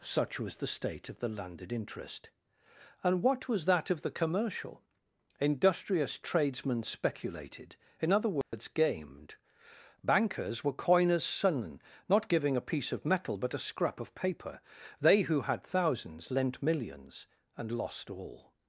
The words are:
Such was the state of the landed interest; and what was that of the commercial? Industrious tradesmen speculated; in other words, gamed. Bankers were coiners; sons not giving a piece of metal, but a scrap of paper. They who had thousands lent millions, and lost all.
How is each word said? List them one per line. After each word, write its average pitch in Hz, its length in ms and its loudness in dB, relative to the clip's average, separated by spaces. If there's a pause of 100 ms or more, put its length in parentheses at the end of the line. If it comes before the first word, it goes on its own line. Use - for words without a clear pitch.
Such - 360 0
was 104 180 -6
the 139 100 -4
state - 420 -6
of 98 100 -12
the 117 100 -2
landed 95 420 -8
interest; - 600 -8 (720)
and 180 180 2
what 254 260 2
was 190 180 0
that 175 240 2
of 165 120 0
the 151 100 -2
commercial? 180 680 -2 (580)
Industrious 147 800 2
tradesmen 135 680 0
speculated; - 920 -6 (240)
in 160 120 2
other 208 180 2
words, 139 380 -4
gamed. 78 680 -2 (680)
Bankers 127 600 0
were 139 100 2
coiners; 175 500 4
sons 117 560 0 (300)
not 214 180 6
giving 143 300 4
a 123 40 2
piece - 300 -2
of 117 140 -4
metal, 160 320 0
but 123 160 -2
a 131 60 -4
scrap - 400 -2
of - 160 -8
paper. - 480 -4 (380)
They 185 220 8
who 151 200 2
had 113 220 0
thousands 123 680 0
lent 131 300 0
millions, 92 680 -4 (300)
and 113 120 -6
lost 113 400 -4
all. 90 440 -10 (140)